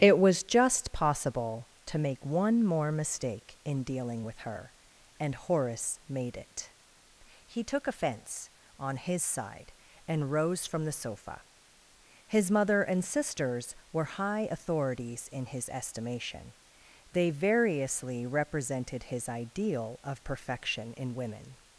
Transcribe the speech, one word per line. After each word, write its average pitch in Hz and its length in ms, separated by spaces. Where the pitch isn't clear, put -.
It 196 160
was 185 240
just - 520
possible 120 720
to - 140
make 139 260
one 208 400
more 156 260
mistake 139 720
in 139 200
dealing 120 420
with - 180
her - 320
and 139 160
Horace 127 640
made 127 280
it. - 340
He 233 200
took - 240
offense, - 600
on 135 160
his 175 260
side, - 520
and 151 240
rose 160 340
from 156 200
the 151 80
sofa. - 480
His 202 280
mother 208 320
and 185 200
sisters 135 720
were 160 280
high 208 300
authorities 131 840
in 131 140
his 123 240
estimation; 120 840
they 175 180
variously 143 960
represented 135 800
his 123 260
ideal 120 720
of 139 220
perfection 120 720
in 127 200
women. 120 400